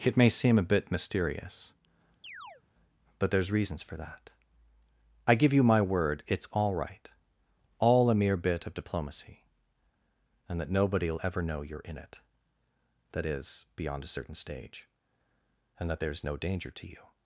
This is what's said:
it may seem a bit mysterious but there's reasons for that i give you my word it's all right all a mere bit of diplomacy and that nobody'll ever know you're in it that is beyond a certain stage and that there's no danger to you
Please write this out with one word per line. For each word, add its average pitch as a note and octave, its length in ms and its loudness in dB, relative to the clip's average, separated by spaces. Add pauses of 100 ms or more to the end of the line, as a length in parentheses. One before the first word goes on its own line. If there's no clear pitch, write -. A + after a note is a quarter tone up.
it A#2+ 140 2
may A#2+ 120 8
seem A#2 280 4
a F#2+ 160 4
bit G2+ 160 2
mysterious - 840 -4 (1400)
but F#2+ 140 0
there's F#2+ 180 0
reasons G2+ 320 -2
for - 140 -14
that - 340 -16 (960)
i A#2+ 80 6
give C3+ 180 4
you C#3 120 6
my A2 180 6
word E2+ 460 0
it's - 240 -4
all G#2 220 -2
right - 340 -8 (720)
all B2 300 6
a A2+ 40 4
mere G2+ 220 4
bit F2 280 -2
of - 100 -10
diplomacy - 680 -8 (1040)
and F2 120 -4
that D2+ 100 -6
nobody'll F#2 520 0
ever F#2 200 -4
know D#2+ 200 -4
you're D2+ 240 -12
in D#2 100 -10
it - 220 -18 (920)
that E2+ 120 -4
is C#2+ 420 -6 (100)
beyond C#2+ 280 -6
a - 100 -8
certain C2+ 220 -8
stage - 540 -12 (880)
and F2 100 -4
that D#2+ 120 -2
there's D2+ 260 -4
no D2 140 -4
danger F2 320 -4
to - 160 -16
you D#2+ 200 -20 (200)